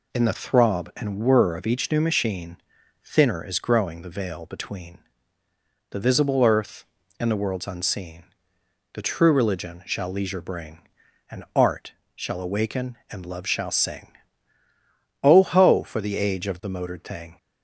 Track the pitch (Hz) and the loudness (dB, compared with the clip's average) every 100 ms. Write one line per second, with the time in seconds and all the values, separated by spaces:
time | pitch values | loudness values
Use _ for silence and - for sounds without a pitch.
0 | _ 123 117 - - 127 117 90 - - | _ 0 0 0 2 4 4 2 -6 -8
1 | 104 98 117 131 95 82 110 123 - 151 | -6 -2 4 4 4 0 -2 -2 -2 0
2 | 160 - 117 95 85 90 _ _ _ _ | 0 0 -2 -4 -10 -14 _ _ _ _
3 | _ - 139 87 85 90 - 117 92 82 | _ 2 4 2 -6 -6 2 2 2 -6
4 | 87 92 92 85 82 - - 95 85 87 | -10 -6 -6 -6 -10 -12 -10 -10 -12 -20
5 | _ _ _ _ _ _ _ _ _ 101 | _ _ _ _ _ _ _ _ _ 0
6 | 117 131 143 135 120 107 104 - _ _ | 2 2 2 4 4 4 0 -18 _ _
7 | _ _ 117 107 101 92 101 90 85 - | _ _ -2 0 -2 -4 -8 -6 -4 -6
8 | 87 80 _ _ _ _ _ _ _ - | -8 -16 _ _ _ _ _ _ _ -8
9 | - - 165 139 113 92 87 85 - - | -8 2 4 4 2 0 -6 -12 -8 -6
10 | 92 98 95 92 85 87 80 80 _ _ | -4 -4 -4 -6 -6 -8 -10 -16 _ _
11 | _ _ _ 110 - 135 117 78 - _ | _ _ _ -14 -4 2 2 2 -14 _
12 | _ - - 92 92 101 110 131 127 117 | _ -12 -8 -6 -4 -2 -2 -4 -8 -10
13 | _ 101 87 90 92 - 92 - - 73 | _ -12 -8 -8 -6 -6 -4 -4 -4 -6
14 | - _ _ _ _ _ _ _ _ _ | -16 _ _ _ _ _ _ _ _ _
15 | _ _ 143 180 180 180 180 98 - 110 | _ _ 8 8 6 4 6 4 0 -6
16 | 101 101 101 95 95 87 101 92 90 87 | -4 -2 -2 -2 -4 -6 -6 -6 -6 -8
17 | - 90 82 82 _ _ | -10 -12 -12 -18 _ _